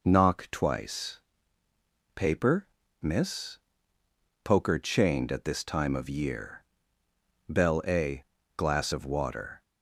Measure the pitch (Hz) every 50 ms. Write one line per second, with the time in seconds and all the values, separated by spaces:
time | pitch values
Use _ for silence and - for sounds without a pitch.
0 | _ 92 92 95 95 92 87 - - - - - - 76 62 53 52 - - -
1 | - - - - _ _ _ _ _ _ _ _ _ _ _ _ _ _ _ _
2 | _ _ _ - - 78 80 - - 120 160 202 - _ _ _ _ _ _ _
3 | - 80 78 110 185 - - - - - - _ _ _ _ _ _ _ _ _
4 | _ _ _ _ _ _ _ _ _ - 107 92 - - 85 71 - - - -
5 | 104 87 76 65 64 - 67 65 _ 78 69 - - - - 78 73 71 67 65
6 | 64 67 69 73 73 69 60 55 52 - - - _ _ _ _ _ _ _ _
7 | _ _ _ _ _ _ _ _ _ - 78 95 90 85 80 80 - - 90 87
8 | 78 71 69 69 - _ _ _ _ _ _ - 80 76 73 73 73 - 78 71
9 | - 67 69 73 71 62 58 55 52 53 - - _ _ _ _